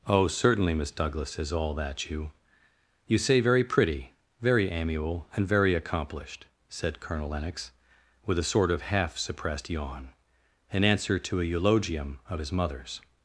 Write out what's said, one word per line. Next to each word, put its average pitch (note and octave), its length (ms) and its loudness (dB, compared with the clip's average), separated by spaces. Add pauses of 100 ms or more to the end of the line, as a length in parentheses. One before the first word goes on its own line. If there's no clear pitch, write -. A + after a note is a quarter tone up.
"Oh, G2 200 6
certainly, G2+ 460 4
Miss D2+ 160 -2
Douglas D2 480 -4
is D#2 160 -4
all D#2 220 -2
that C#2+ 340 -6
you D#2 220 -6 (720)
you A2 140 4
say C3 200 4
very B2 240 4
pretty D#2+ 520 0 (260)
very A#2 260 2
amiable E2 680 -4
and G2+ 120 0
very G2 280 4
accomplished, - 720 -6 (220)
said - 300 -6
Colonel D#2 300 -6
Lennox, D2+ 460 -8 (520)
with F2+ 140 0
a E2 60 0
sort F#2+ 260 2
of E2 120 0
half F#2+ 360 0
suppressed - 500 -6
yawn, C#2 420 -6 (600)
in G2 120 2
answer G#2 340 2
to F2+ 240 -2
a F2 40 0
eulogium E2+ 760 0 (100)
of E2 120 -4
his - 120 -6
mother's. E2 480 -4 (240)